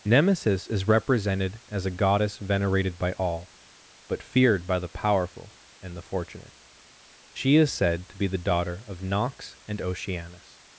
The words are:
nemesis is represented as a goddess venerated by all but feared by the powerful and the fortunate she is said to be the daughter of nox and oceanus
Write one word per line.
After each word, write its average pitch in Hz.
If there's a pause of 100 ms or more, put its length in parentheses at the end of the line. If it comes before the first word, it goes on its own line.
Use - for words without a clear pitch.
nemesis 120
is 98
represented 101
as 98
a 95
goddess 101
venerated 95
by 90
all 87 (560)
but -
feared 110
by 90
the 87
powerful 95 (260)
and 90
the -
fortunate 85 (760)
she 139
is 156
said 90
to -
be 98
the 92
daughter 87
of 92
nox 101 (100)
and 104
oceanus 90 (160)